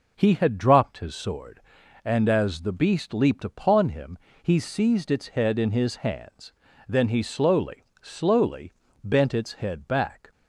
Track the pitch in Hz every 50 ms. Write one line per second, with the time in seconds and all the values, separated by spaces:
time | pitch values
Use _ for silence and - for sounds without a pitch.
0 | _ _ _ - - 208 185 - 180 147 110 92 104 127 139 139 120 - - -
1 | - 78 - - - 101 80 69 64 62 - - _ _ _ - - - - -
2 | _ 110 117 117 110 110 110 110 104 101 85 80 82 104 92 90 147 202 202 160
3 | - - - 107 131 143 123 - - 98 _ - - 180 208 214 190 127 76 73
4 | - 73 90 - _ _ _ _ _ - 175 165 - - - - 214 233 240 202
5 | 160 - 143 135 - - - 131 113 110 110 117 113 110 104 123 123 120 - -
6 | - 117 80 62 60 - _ _ - - _ _ _ _ _ _ - - 101 127
7 | 123 110 113 120 107 - - - 135 165 190 156 87 65 - _ _ _ _ _
8 | _ - - - 160 180 220 240 - 95 69 69 73 90 _ _ _ _ _ _
9 | - 101 139 139 139 120 - 117 113 - - - - 101 87 73 71 - 127 135
10 | 113 - - _ - - _ _ _